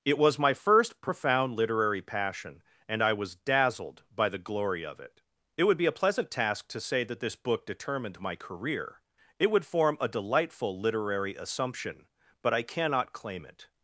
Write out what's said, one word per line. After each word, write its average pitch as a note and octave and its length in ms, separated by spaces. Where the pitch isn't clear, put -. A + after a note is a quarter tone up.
It C#3 140
was D3+ 220
my C#3 160
first G#3+ 480
profound C3 540
literary A2 440
passion F#2+ 640
and A2 160
I A2 80
was G2+ 240
dazzled B2+ 680
by A2 140
the F#2+ 100
glory F#2+ 460
of C#2+ 140
it. C2 220
It E3 80
would F#3+ 140
be E3+ 80
a D#3 60
pleasant F#3+ 380
task G#2+ 380
to A#2 120
say B2+ 240
that A#2 160
this A#2 160
book - 300
determined G#2+ 540
my F#2 160
career F#2 600
it G3+ 120
would G3+ 140
form D#3 380
a B2 60
delightful A2+ 680
literary G2+ 560
assumption, F2 680
but A#2 100
I A#2 100
cannot D3 520
claim F#2 320
it. - 240